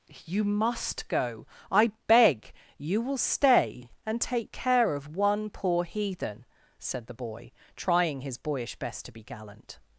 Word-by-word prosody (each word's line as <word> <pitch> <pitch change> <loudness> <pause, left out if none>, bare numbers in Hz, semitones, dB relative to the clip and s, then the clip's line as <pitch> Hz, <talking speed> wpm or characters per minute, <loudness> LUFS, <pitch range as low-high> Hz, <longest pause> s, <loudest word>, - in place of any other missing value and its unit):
"You 195 +6 -1
must 215 +3 -1
go! 120 -3 -2 0.3
I 215 +3 +5 0.2
beg 220 - +6 0.2
you 175 +10 -1
will 270 +3 -3
stay 245 - +3 0.2
and 220 +2 -2
take 235 -1 -2
care 245 - +2
of 145 +2 -9
one 205 +2 +1
poor 175 -4 0
heathen!" 175 - -5 0.3
said 125 -3 -5
the 120 - -11
boy, 120 0 -9 0.2
trying 175 -6 +1
his 130 -3 -6
boyish 135 -6 -4
best - - -7
to - - -12
be 115 0 -14
gallant. 110 -3 -13
175 Hz, 150 wpm, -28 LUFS, -, 0.3 s, beg